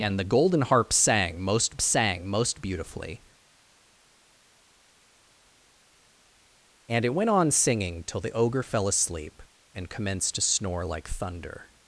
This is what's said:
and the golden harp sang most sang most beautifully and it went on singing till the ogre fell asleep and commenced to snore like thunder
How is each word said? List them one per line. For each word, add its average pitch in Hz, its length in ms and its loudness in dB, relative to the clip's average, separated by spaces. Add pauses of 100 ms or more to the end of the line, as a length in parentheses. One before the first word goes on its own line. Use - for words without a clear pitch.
and 98 180 0
the 98 40 -2
golden 147 380 4
harp 127 320 4
sang 92 480 2
most 101 400 0
sang 95 460 0
most 107 340 -2
beautifully 82 600 -8 (3750)
and 117 180 0
it 123 100 0
went 202 160 2
on 180 220 4
singing 92 520 0
till - 180 -6
the 113 100 -6
ogre 117 320 0
fell 101 240 -2
asleep 82 540 -2 (320)
and 90 160 -10
commenced 98 460 -4
to 104 60 -2
snore 90 440 0
like 82 220 -6
thunder - 680 -8 (140)